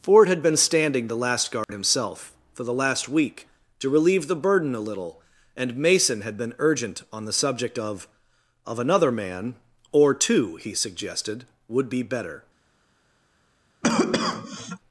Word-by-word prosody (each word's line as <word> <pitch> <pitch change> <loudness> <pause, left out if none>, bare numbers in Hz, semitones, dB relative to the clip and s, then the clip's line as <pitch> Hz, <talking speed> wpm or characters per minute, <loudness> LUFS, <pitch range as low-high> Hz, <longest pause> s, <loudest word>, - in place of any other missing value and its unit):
Ford 210 +1 +8
had 185 -3 +1
been 160 -2 +2
standing 145 -8 +3
the 115 - -5
last 125 -1 0
guard 110 -4 -6
himself, 95 -9 -1 0.2
for 125 - -10
the 120 0 -5
last 135 0 0
week, 155 +2 -2 0.3
to 135 - -2
relieve 160 +3 +3
the 185 - 0
burden 185 -5 +1
a 115 - -6
little, 100 -5 -9 0.4
and 125 -1 -4
Mason 165 - +4
had 105 0 -9
been 120 0 -7
urgent 150 -6 -1
on 110 0 -11
the 110 - -9
subject 125 +1 0
of 105 -6 -7 0.6
of 115 +1 -9
another 170 +4 +3
man 105 +2 -7 0.4
or 145 -2 +6
two, - - +2
he - - -11
suggested, 115 +4 -4 0.2
would 130 +3 -2
be 125 -1 -3
better. 115 - -8
125 Hz, 150 wpm, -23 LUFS, 110-155 Hz, 0.6 s, Ford